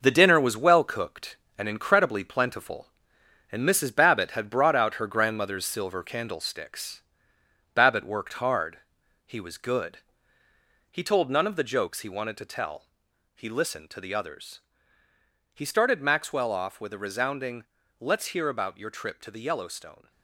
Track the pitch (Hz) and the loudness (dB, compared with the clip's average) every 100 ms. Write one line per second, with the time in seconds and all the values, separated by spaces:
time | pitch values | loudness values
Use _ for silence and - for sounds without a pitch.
0 | 135 123 190 165 127 107 160 170 - 110 | 6 8 8 8 4 4 6 8 6 -4
1 | 85 - - - _ - 104 107 - 101 | -6 -8 -18 -18 _ -8 -6 -6 4 4
2 | 131 104 95 - 123 - - - - _ | 4 -2 -4 -2 -2 -4 -10 -12 -14 _
3 | _ _ _ _ _ 110 139 190 135 127 | _ _ _ _ _ -2 0 2 0 4
4 | 170 120 90 117 104 120 151 139 110 - | 6 6 0 -4 -2 2 4 4 0 -2
5 | 107 110 110 110 101 98 - 113 95 90 | -4 0 0 0 -4 -4 -4 -4 -4 -6
6 | - 120 117 82 - - 78 - - - | -6 -8 -6 -6 -8 -8 -12 -10 -12 -12
7 | _ _ _ _ _ _ _ - 127 110 | _ _ _ _ _ _ _ 6 6 6
8 | - 104 - - 123 117 80 - _ _ | -4 -6 -6 -4 -2 0 -4 -10 _ _
9 | _ _ _ 117 87 - 123 123 87 - | _ _ _ -12 -10 -10 -2 -2 -2 -12
10 | _ _ _ _ _ _ _ _ _ - | _ _ _ _ _ _ _ _ _ -10
11 | 175 202 139 139 196 175 113 123 92 - | 2 2 4 0 0 -2 -2 0 -2 -6
12 | 107 95 110 101 104 - 90 73 _ _ | -8 -6 -6 -8 -10 -6 -6 -8 _ _
13 | _ _ _ _ 113 120 170 - 78 - | _ _ _ _ -6 -4 -4 -6 -14 -14
14 | 92 104 85 71 - - _ _ _ _ | -6 -6 -6 -14 -18 -20 _ _ _ _
15 | _ _ _ _ _ - 147 - 240 202 | _ _ _ _ _ -10 -2 2 2 2
16 | 143 151 - 143 120 98 95 - 104 98 | 2 0 0 -2 0 0 -4 -6 -10 -8
17 | 101 101 131 139 131 120 - _ _ _ | -6 -2 -2 -2 -8 -10 -16 _ _ _
18 | 123 185 - 180 151 117 98 101 107 - | -4 -4 -2 -4 -2 -2 -6 -6 -14 -8
19 | 107 - - 110 127 151 90 - 80 80 | -10 -10 -14 -8 -6 -4 -6 -12 -16 -20
20 | _ _ | _ _